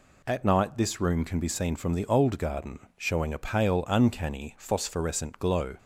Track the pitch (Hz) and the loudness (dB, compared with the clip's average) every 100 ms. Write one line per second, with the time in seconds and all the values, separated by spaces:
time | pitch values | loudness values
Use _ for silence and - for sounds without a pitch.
0 | _ - - 123 104 92 101 - 107 - | _ -12 -6 0 4 4 2 0 -2 0
1 | 90 85 82 90 85 - 87 80 87 87 | 0 2 0 -2 -2 -2 -2 -2 -2 -2
2 | 101 123 135 95 80 71 71 62 - _ | 2 2 2 0 -4 -4 -8 -14 -18 _
3 | - 85 78 73 - 107 107 90 90 101 | -2 0 0 -4 -2 2 4 2 2 4
4 | 120 - 80 69 76 - - 101 - 85 | 4 2 -6 -6 -12 -14 -4 -4 -2 -2
5 | 82 - 76 - 90 90 65 62 | -2 -4 -8 -4 0 0 -2 -10